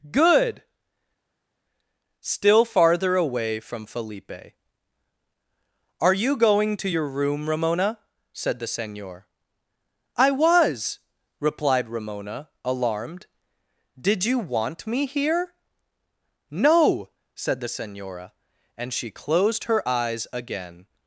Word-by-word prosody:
Good! 350 - +4 1.6
Still 210 +3 +5
farther 185 -3 +3
away 120 -10 -1
from 110 -1 -10
Felipe. 110 -3 -10 1.5
"Are 180 +3 +6
you 250 +9 0
going 210 -2 +3
to 195 - -3
your 165 -4 -1
room, 145 +2 -2
Ramona?" 170 +8 0 0.3
said 120 - -3
the 115 -1 -4
Senor. 105 -4 -8 0.9
"I 265 +3 +5
was," 310 - +3 0.4
replied 135 -5 0
Ramona, 105 +4 -8 0.2
alarmed. 125 +5 -3 0.7
"Did 200 +4 +1
you 255 +3 +2
want 165 - -4
me 250 +6 -1
here?" 315 +6 -1 1.0
"No," 320 +2 +4 0.3
said 130 - -2
the 120 - -5
Senora; 100 -5 -8 0.5
and 120 +1 -6
she 115 - -3
closed 185 - 0
her 225 -2 0
eyes 120 -2 -1
again. 95 -7 -8
150 Hz, 105 wpm, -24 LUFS, -, 1.6 s, Are